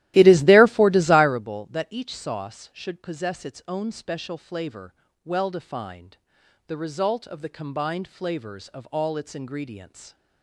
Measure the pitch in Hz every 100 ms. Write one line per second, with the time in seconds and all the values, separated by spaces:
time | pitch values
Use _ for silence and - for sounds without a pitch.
0 | _ 190 185 175 143 202 226 - 208 185
1 | 165 160 151 123 107 104 104 151 - 233
2 | 247 - 156 107 98 - - - - 175
3 | - 151 175 175 143 - - 185 220 -
4 | - 165 - 165 _ 175 160 110 92 _
5 | _ _ 156 175 190 170 _ 131 101 90
6 | 92 _ _ _ _ _ _ 156 160 147
7 | 196 233 - 156 156 - 147 139 151 175
8 | 185 _ 180 165 110 98 - 139 117 156
9 | 156 151 147 151 131 143 135 101 90 _
10 | - _ _ _